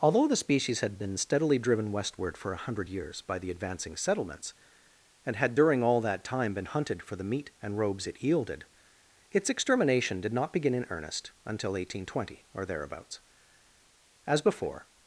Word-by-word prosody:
Although 230 - +7
the 265 - +4
species 135 - +3
had 100 -1 -2
been 95 -1 -5
steadily 140 - +4
driven 115 -3 +2
westward 105 -1 -3
for - - -5
a - - -8
hundred 100 -6 -4
years 95 -1 -7
by 95 -2 -4
the 90 0 -6
advancing 90 -1 -6
settlements, - - -1 0.7
and - - -2
had 120 - +2
during 150 -4 +7
all 120 0 +6
that 100 -4 -1
time 125 -5 -1
been 100 -1 -5
hunted 150 +4 -2
for 105 - -9
the 95 - -8
meat 130 +8 -3
and 105 0 -4
robes 100 -2 0
it - - -8
yielded, 150 -2 +1 0.7
its 200 +5 +3
extermination 130 - +4
did 105 - -2
not 125 +5 0
begin 145 -8 +2
in 125 - -1
earnest 80 -3 -5
until 105 -3 -3
eighteen 95 +1 -5
twenty, - - -6
or - - -5
thereabouts. - - -7 1.1
As - - +4
before - - 0
110 Hz, 180 wpm, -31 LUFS, 95-140 Hz, 1.1 s, Although